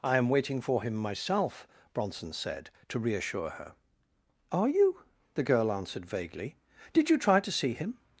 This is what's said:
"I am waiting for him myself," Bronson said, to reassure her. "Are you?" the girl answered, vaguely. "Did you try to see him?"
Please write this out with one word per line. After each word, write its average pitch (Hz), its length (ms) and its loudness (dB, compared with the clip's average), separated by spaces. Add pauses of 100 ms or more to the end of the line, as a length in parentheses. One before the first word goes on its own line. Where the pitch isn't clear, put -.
"I 131 140 2
am 123 120 4
waiting 135 320 0
for 120 220 0
him 113 120 -4
myself," 110 720 -2 (260)
Bronson 92 400 -6
said, 76 360 -8 (200)
to 123 100 -4
reassure 98 520 -2
her. - 240 -14 (760)
"Are 190 160 2
you?" 370 360 4 (320)
the - 80 -2
girl 117 280 4
answered, 98 340 -6
vaguely. 92 520 -8 (360)
"Did 311 160 4
you 320 80 6
try 196 220 6
to 202 120 -2
see 127 220 -2
him?" 196 260 -6 (200)